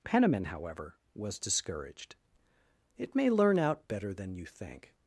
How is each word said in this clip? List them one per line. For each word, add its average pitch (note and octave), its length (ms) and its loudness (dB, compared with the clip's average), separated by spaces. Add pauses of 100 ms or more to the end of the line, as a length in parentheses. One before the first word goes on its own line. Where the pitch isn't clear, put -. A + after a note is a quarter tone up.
Penniman, F3 420 4
however, E2 520 -10 (160)
was G#2 260 -8
discouraged. - 800 -6 (800)
"It B3 180 -8
may C4+ 160 4
learn G3+ 280 6
out D3+ 300 0
better G2+ 260 -4
than F#2+ 200 -8
you F2 120 -8
think. - 480 -16 (120)